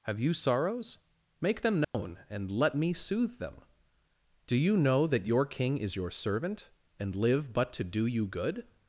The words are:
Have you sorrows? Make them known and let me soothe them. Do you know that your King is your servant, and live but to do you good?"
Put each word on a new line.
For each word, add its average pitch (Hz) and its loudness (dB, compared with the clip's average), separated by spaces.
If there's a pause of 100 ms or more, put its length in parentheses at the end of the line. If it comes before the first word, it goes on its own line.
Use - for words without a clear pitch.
Have 107 -4
you 143 2
sorrows? 170 0 (420)
Make 202 0
them 220 2
known 95 -2 (100)
and 101 -4
let 139 2
me 165 0
soothe 233 -2
them. - -10 (800)
Do 120 0
you 185 4
know 139 4
that 117 0
your 120 4
King 131 -2
is 101 -2
your 90 -2
servant, 131 -4 (260)
and 98 -4
live 123 2
but 120 0
to - -4
do 104 0
you 113 0
good?" 117 -4 (220)